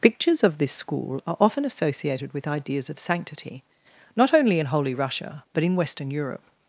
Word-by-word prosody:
Pictures 245 +7 +5
of 185 -8 +5
this 145 -3 +1
school 135 -1 -3
are 170 0 -3
often 220 +8 +4
associated 140 - -2
with 145 +1 -6
ideas 140 -2 -3
of 155 - -9
sanctity, 165 -6 -5 0.5
not 255 +5 +5
only 235 - +6
in 160 - +1
holy 140 -1 0
Russia 135 +2 -4
but 160 - +1
in 175 +3 +2
Western 155 -5 -2
Europe. 145 -2 -6
150 Hz, 180 wpm, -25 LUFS, 140-195 Hz, 0.5 s, only